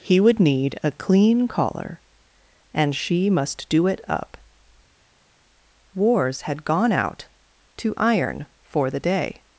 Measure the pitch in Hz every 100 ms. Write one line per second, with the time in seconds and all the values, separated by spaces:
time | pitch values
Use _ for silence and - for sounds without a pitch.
0 | - 185 214 220 165 135 135 - 151 -
1 | - 190 214 240 247 - 120 - - 165
2 | _ _ _ _ _ _ _ 156 147 143
3 | - 175 196 180 135 - - 156 185 -
4 | - 76 - - - _ _ _ _ _
5 | _ _ _ _ _ _ _ _ _ 185
6 | 214 233 127 135 - 147 - 165 233 156
7 | 95 - - _ _ _ _ - 220 -
8 | 226 214 120 64 147 _ _ 156 131 139
9 | 170 190 - - _